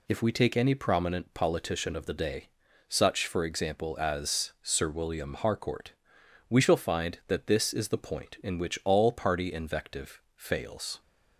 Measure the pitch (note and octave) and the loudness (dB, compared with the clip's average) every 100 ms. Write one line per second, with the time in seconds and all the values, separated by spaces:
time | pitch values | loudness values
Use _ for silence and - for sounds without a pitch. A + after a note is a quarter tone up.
0 | - G#2+ A#2 - A#2+ A#2+ C3 C3+ - F2 | -4 0 0 4 2 4 2 2 2 2
1 | F2 F2+ - - E2 E2 - F2 - D#2+ | 2 -2 -6 -2 0 0 -4 -4 -4 -6
2 | D#2 D#2 D#2 C#2 - _ _ _ _ - | -8 -4 -4 -6 -14 _ _ _ _ 4
3 | G2 - - F#2+ E2 D#2 D#2+ D2+ D#2+ D#2 | 4 4 -2 -2 -2 -2 -4 -4 -6 -2
4 | D#2+ D2 D2 - - _ - - D#2+ D2+ | -2 -2 -2 -4 -4 _ -2 0 0 -2
5 | E2 D#2+ C#2+ - A2 G2+ - - - _ | -4 -4 -6 -2 0 0 -4 -8 -12 _
6 | _ _ _ - _ A#2+ - E3 - E2 | _ _ _ -20 _ 4 6 4 4 0
7 | E2+ - - F#2 - G#2+ - - G#2+ - | -2 -6 -4 -4 2 2 2 -2 -2 -4
8 | - D#2 - - G2+ F2 E2+ - G2 G2 | -4 -8 -8 -12 -6 -4 -4 -2 4 6
9 | A#2 - G2 F2+ F2+ E2 D#2 D2+ - - | 4 2 0 0 -2 -6 -4 -4 -6 -12
10 | C2+ - _ _ - E2+ - - - - | -12 -18 _ _ -4 -4 -4 -10 -10 -10
11 | _ _ _ | _ _ _